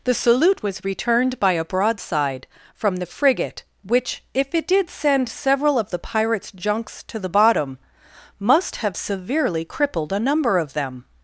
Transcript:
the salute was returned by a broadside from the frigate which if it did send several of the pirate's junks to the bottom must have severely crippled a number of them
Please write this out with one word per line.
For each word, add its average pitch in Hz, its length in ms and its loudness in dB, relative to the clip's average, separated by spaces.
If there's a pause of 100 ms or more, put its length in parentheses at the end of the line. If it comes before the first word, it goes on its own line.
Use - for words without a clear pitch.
the 247 100 0
salute 254 500 2
was 196 200 -4
returned 240 560 0
by 190 140 2
a 165 100 0
broadside 165 840 -2 (280)
from 190 200 -2
the 180 100 -4
frigate 180 580 0 (200)
which 240 400 -2 (100)
if 269 220 -2
it 330 120 0
did 381 240 2
send 277 380 0
several 277 500 0
of 214 120 -2
the 175 80 -4
pirate's 220 540 -2
junks 208 520 -4
to - 160 -10
the 185 80 -4
bottom 175 500 2 (600)
must 262 380 2
have 196 180 -2
severely 190 680 -2
crippled 185 480 -2
a 202 60 0
number 262 380 2
of 151 160 -2
them 131 300 -6 (200)